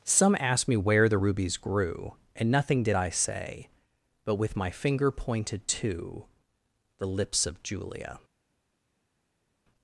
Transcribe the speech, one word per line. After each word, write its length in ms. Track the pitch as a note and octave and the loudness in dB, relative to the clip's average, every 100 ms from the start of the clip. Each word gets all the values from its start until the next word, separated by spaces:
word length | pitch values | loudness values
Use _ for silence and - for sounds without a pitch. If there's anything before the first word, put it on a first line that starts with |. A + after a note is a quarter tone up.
Some 320 | - - G3 G3+ | 2 4 4 4
asked 280 | C3 B2+ - | 2 0 2
me 100 | A2+ | 2
where 300 | F#2+ G#2+ A2 | 4 6 6
the 100 | |
rubies 420 | G#2 G2+ G2 F2+ - | 4 2 0 -2 -4
grew, 580 | - G2+ F2 - - - _ | -4 -2 -2 -4 -12 -14 _
And 160 | - A#2 | -2 2
nothing 320 | C3+ - C3 | 2 2 2
did 140 | A2 | 4
I 140 | F#2+ F2+ | 2 0
say, 600 | - - G2+ - - - _ _ _ _ _ | -2 -4 -4 -8 -12 -16 _ _ _ _ _
But 100 | - | -2
with 220 | G#2 A2 G#2 | 0 0 0
my 140 | F#2 | -4
finger 400 | - D3 C3+ C#3 | -2 -2 2 0
pointed 580 | - - A2+ G#2+ G#2 - | 0 -4 -4 -4 -6 -6
to 580 | - A#2 F2 F#2+ E2+ - _ _ _ _ _ _ _ | -4 -2 -4 -8 -12 -16 _ _ _ _ _ _ _
The 80 | G2 | -4
lips 400 | F#2+ G2+ - - | -2 -2 -2 -2
of 160 | D#2+ | -6
Julia. 560 | - F#2+ F#2 - - - _ _ _ _ _ _ _ _ _ _ _ _ _ _ _ _ | -10 -8 -8 -10 -12 -14 _ _ _ _ _ _ _ _ _ _ _ _ _ _ _ _